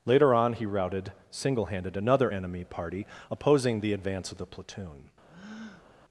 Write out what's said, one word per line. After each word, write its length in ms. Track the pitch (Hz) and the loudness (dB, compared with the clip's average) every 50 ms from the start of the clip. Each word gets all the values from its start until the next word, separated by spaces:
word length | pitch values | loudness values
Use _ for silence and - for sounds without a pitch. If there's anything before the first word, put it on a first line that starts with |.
| _ | _
Later 280 | 120 123 139 147 135 123 | 6 6 6 8 8 6
on 200 | 117 117 120 | 6 4 2
he 140 | 117 107 113 | 0 -2 -4
routed 460 | 101 101 98 92 90 95 95 92 101 - - _ _ | -2 -2 -2 -2 -2 -2 -4 -6 -8 -14 -16 _ _
single 380 | - - - 139 135 113 98 | -14 -4 -2 0 0 0 -2
handed 300 | 95 104 92 90 95 87 | -2 -4 -6 -6 -6 -6
another 340 | 98 101 120 131 139 127 107 | -2 2 2 4 4 4 2
enemy 360 | 98 95 92 90 90 90 90 | 0 -4 -6 -6 -8 -8 -10
party 420 | - - - 87 85 87 95 107 - - - - - | -8 -8 -8 -8 -6 -6 -8 -8 -10 -14 -20 -12 -12
opposing 500 | 113 - - 143 151 143 123 127 113 104 | -10 0 4 4 4 4 4 0 0 0
the 120 | 101 107 | 0 -2
advance 380 | 101 95 95 98 95 95 90 - | -2 -2 -2 -4 -4 -4 -6 -10
of 80 | - 90 | -10 -12
the 80 | 92 | -12
platoon. 640 | - - - - - - 107 95 85 73 67 67 - _ _ _ _ 160 175 196 208 214 220 226 214 190 - - - - _ - _ | -12 -12 -18 -16 -14 -12 -12 -12 -12 -14 -18 -20 -20 _ _ _ _ -20 -20 -18 -18 -16 -16 -16 -18 -18 -20 -20 -20 -20 _ -20 _